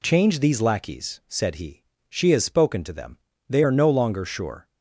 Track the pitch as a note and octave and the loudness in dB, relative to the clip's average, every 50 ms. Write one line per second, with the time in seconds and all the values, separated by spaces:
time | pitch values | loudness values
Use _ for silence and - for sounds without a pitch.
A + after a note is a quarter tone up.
0 | - - D#3+ E3+ G3 A3 F3+ C#3+ C3+ D3+ C#3+ A2 A2 A2+ G#2+ G2 - - C#2 - | 0 2 2 4 4 4 2 2 0 0 0 2 0 0 0 -2 -6 -10 -12 -12
1 | - - - - _ _ - - A2 F2+ D#2+ D#2 E2+ C#2+ - _ _ _ _ _ | -12 -12 -14 -14 _ _ -6 -4 -4 -4 -4 -6 -12 -12 -12 _ _ _ _ _
2 | _ _ - - - F3+ D#3+ A#2 - - _ E3+ D#3 D3 - F#2+ D#2+ - E2+ D2+ | _ _ -6 0 2 4 4 4 0 0 _ 2 2 2 0 -6 -8 -8 -10 -12
3 | A1+ A#1+ - _ _ _ _ _ _ _ B2+ C#3 D#3 C#3 C3 C#3 D3 D#3 C#3 C3 | -12 -14 -18 _ _ _ _ _ _ _ 0 2 2 4 4 4 4 4 4 2
4 | A#2+ A2+ G2+ F#2+ F#2 - - - F#2 C#2+ A#1 - _ _ _ _ | 0 0 -2 -4 -6 -8 -8 -8 -8 -8 -10 -12 _ _ _ _